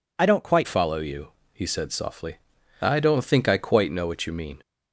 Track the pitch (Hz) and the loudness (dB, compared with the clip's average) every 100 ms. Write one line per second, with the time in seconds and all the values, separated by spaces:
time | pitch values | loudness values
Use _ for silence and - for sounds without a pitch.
0 | _ - 185 202 - 170 135 98 85 80 | _ 0 4 4 4 2 2 0 0 -2
1 | 76 71 73 _ _ _ 87 - 73 - | -6 -8 -12 _ _ _ -6 -4 -6 -6
2 | - - 80 - _ _ _ _ - 147 | -8 -8 -12 -12 _ _ _ _ -2 2
3 | 151 147 - 139 117 98 - 110 90 87 | 2 0 2 2 4 0 2 2 2 -2
4 | 87 82 - 82 78 71 _ _ _ | -4 -4 -6 -6 -8 -12 _ _ _